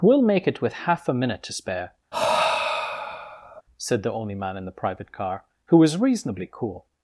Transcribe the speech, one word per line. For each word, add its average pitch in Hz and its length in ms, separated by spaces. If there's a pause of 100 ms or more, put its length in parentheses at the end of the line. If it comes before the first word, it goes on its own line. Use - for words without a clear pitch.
"We'll 254 220
make 202 240
it - 140
with 117 120
half - 340
a 151 60
minute 123 300
to - 100
spare," 90 400 (1800)
said 113 260
the 113 100
only 107 220
man 95 200
in 95 100
the 92 60
private - 400
car 95 340 (220)
who 170 100
was 160 200
reasonably 160 540
cool. 95 340 (200)